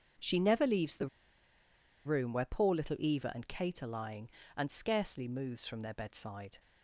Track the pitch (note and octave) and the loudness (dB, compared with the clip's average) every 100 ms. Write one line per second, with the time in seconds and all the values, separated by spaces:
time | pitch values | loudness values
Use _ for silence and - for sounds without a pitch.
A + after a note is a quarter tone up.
0 | _ - - F3+ F#3+ A#3 C#4 G3+ D#3 - | _ -8 0 4 6 6 4 2 0 -2
1 | C3+ _ _ _ _ _ _ _ _ _ | -4 _ _ _ _ _ _ _ _ _
2 | C#3+ D3 A#2+ A#2+ B2+ - G3+ E3+ D3+ D3+ | 0 0 2 0 -2 4 4 4 0 0
3 | D3+ D3 - A#2+ - - F3+ F3 B2 A2+ | 2 2 -2 -6 -8 -2 -2 -2 -4 -6
4 | A2 G#2+ A2+ - - - D3 - - G#3+ | -6 -8 -12 -16 -14 -4 -2 0 2 2
5 | G3+ - B2 B2+ C3 A#2+ - A2+ A2 A2 | 2 -2 -2 -4 -4 -4 -6 -6 -6 -6
6 | G#2+ - G#2+ G2+ G2 - _ _ | -6 -6 -6 -10 -12 -16 _ _